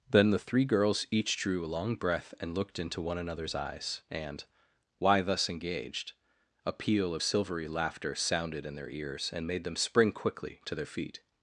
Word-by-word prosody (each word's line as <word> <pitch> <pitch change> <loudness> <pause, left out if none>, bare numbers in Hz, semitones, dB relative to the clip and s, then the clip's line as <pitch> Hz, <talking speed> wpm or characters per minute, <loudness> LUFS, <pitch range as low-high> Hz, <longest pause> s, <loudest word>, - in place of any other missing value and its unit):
Then 105 0 +9
the 95 - +4
three 130 +2 +3
girls 105 -5 +3
each 110 0 +3
drew 90 -3 0
a - - -5
long 85 +9 -2
breath 90 -5 -1
and 85 0 -6
looked 100 0 -3
into 85 +1 -4
one 85 +1 -3
another's 85 -2 -4
eyes, - - -4
and, 75 -2 -6 0.5
why 100 +1 +6
thus 95 +1 +2
engaged, 85 0 -5 0.5
a - - -1
peal 95 -6 +1
of - - -2
silvery 90 -6 +1
laughter 80 +1 -2
sounded 80 -3 0
in 75 -1 -8
their 70 -1 -9
ears 75 -2 -4
and 85 -2 -4
made 90 0 -2
them 85 -1 -5
spring 115 +4 +6
quickly - - -5
to - - -4
their - - -4
feet. - - -7
85 Hz, 190 wpm, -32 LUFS, 80-100 Hz, 0.5 s, Then